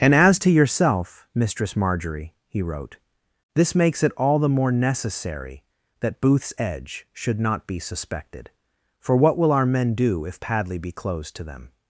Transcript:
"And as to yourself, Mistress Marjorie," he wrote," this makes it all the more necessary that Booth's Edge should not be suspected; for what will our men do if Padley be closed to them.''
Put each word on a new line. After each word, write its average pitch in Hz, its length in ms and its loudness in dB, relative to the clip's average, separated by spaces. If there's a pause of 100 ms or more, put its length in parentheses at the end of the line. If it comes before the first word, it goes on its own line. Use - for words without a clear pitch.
"And 139 140 6
as 180 240 6
to 185 100 2
yourself, 147 840 2
Mistress 113 400 -2
Marjorie," 82 580 -2 (140)
he 101 160 -4
wrote," 76 340 -8 (560)
this 170 220 2
makes 170 260 2
it 151 160 2
all 143 220 2
the 147 100 2
more 131 220 2
necessary 98 920 -4 (360)
that - 200 -4
Booth's 135 360 2
Edge 76 580 -8
should 110 280 -4
not 110 260 -2
be 87 140 -6
suspected; - 720 -12 (500)
for 127 160 2
what 147 200 4
will 165 140 2
our 135 160 2
men 127 280 0
do 104 300 0
if 90 160 -10
Padley 95 400 -4
be 87 140 -8
closed 85 440 -8
to 85 80 -10
them.'' 65 260 -14 (200)